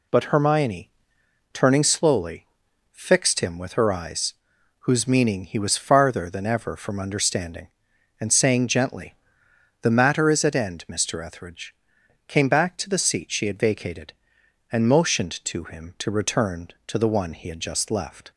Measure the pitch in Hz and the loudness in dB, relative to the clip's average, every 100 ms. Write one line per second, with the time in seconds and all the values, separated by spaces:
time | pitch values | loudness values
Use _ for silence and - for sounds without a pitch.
0 | _ 123 - 151 147 151 135 87 - _ | _ 0 4 2 4 2 0 -4 -12 _
1 | _ _ _ _ _ - 131 139 151 - | _ _ _ _ _ 2 4 6 2 2
2 | 160 123 85 82 _ _ _ _ _ - | 2 2 -2 -10 _ _ _ _ _ -20
3 | - 180 - - 95 85 92 - 110 90 | 2 4 4 -2 -4 -4 -6 0 0 0
4 | 82 80 - _ _ _ _ _ - 123 | -6 -6 -6 _ _ _ _ _ 0 0
5 | 127 131 117 95 92 113 101 - - 139 | 2 2 2 -2 -6 -4 -2 -4 4 4
6 | 139 117 87 95 101 117 - 80 - 101 | 4 0 -6 -6 -2 -2 -4 -8 -8 -6
7 | 95 98 - 104 85 85 85 _ _ _ | -6 -4 -2 -2 -6 -12 -18 _ _ _
8 | _ _ 110 - 139 123 123 127 131 92 | _ _ 0 2 4 2 2 0 -2 -6
9 | 80 _ _ _ _ _ _ _ 120 117 | -16 _ _ _ _ _ _ _ 2 4
10 | 131 147 156 151 151 143 101 82 - 85 | 4 4 2 2 2 0 -2 -8 -10 -6
11 | - 82 82 - 90 85 - _ _ _ | -4 -6 -10 -14 -16 -14 -18 _ _ _
12 | _ _ - 151 135 143 180 - - 190 | _ _ -2 2 4 2 2 -4 -6 -2
13 | - 95 78 - 107 95 113 101 90 78 | 0 -2 -6 -4 -4 0 -2 -2 -8 -10
14 | 78 _ _ _ _ _ _ 117 113 147 | -16 _ _ _ _ _ _ 0 4 4
15 | 165 - 87 - - 92 80 80 82 - | 4 -2 -4 -6 -8 -8 -10 -14 -16 -8
16 | - 104 98 - 104 85 87 _ - 110 | -4 -2 0 0 0 -4 -12 _ -6 -2
17 | 110 107 87 76 92 82 85 78 - 107 | 0 0 -2 -8 -12 -10 -6 -6 -4 -4
18 | 76 - - | -6 -14 -20